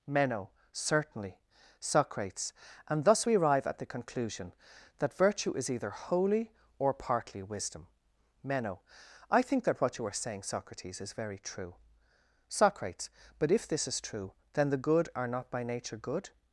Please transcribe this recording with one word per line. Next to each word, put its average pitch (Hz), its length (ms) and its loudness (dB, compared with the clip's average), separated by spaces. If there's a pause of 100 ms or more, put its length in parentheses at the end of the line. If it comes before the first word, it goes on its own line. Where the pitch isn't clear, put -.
MENO: 131 420 2 (220)
Certainly. 117 680 -2 (400)
SOCRATES: - 720 0 (340)
And 156 180 -2
thus 208 220 6
we 233 100 4
arrive 147 320 4
at - 120 -4
the 127 80 -8
conclusion - 680 -6 (440)
that 147 140 0
virtue - 440 2
is 131 120 -2
either 113 220 -2
wholly 196 600 0 (260)
or 139 160 4
partly - 480 -2
wisdom? 98 460 -8 (560)
MENO: 123 360 -2 (480)
I 240 140 4
think 262 220 0
that - 160 2
what - 180 0
you 120 80 -2
are 101 60 -4
saying, 101 320 -6
Socrates, - 560 -8
is 98 140 -10
very 107 260 -6
true. 90 340 -10 (760)
SOCRATES: - 600 0 (300)
But 147 100 2
if 220 160 2
this - 220 -4
is - 120 -6
true, 98 340 -8 (180)
then 143 180 2
the 139 60 2
good 156 400 2
are 123 100 -2
not 123 240 -6
by 123 140 -4
nature 120 320 -6
good? 131 340 -6 (220)